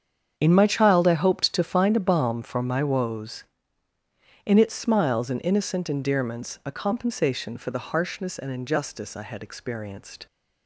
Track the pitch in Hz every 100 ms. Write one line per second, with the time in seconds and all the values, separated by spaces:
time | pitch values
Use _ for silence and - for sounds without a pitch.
0 | _ _ _ _ 156 180 208 - 214 180
1 | 175 165 190 - - - 170 180 196 220
2 | 185 170 123 117 - 127 123 127 143 135
3 | 120 110 110 - _ _ _ _ _ _
4 | _ _ _ _ - 202 220 - - 220
5 | 151 113 120 123 175 202 - 180 175 143
6 | 135 139 120 117 120 - 139 - 202 240
7 | 247 - 147 127 - 117 - 120 - 156
8 | 180 - 185 - 135 127 123 151 147 -
9 | 107 - 104 110 107 - - 117 104 98
10 | - - - _ _ _